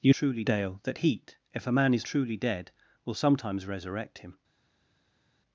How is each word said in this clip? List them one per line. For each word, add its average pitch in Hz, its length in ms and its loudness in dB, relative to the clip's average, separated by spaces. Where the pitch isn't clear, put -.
You 135 100 8
truly, 127 320 2
Dale, 101 400 0
that - 160 -6
heat, - 420 -2
if 127 140 -6
a 123 40 -2
man 131 220 4
is 113 140 -2
truly 123 320 -2
dead, 101 360 -4
will 117 80 -6
sometimes 107 520 0
resurrect 98 520 -8
him. 90 200 -18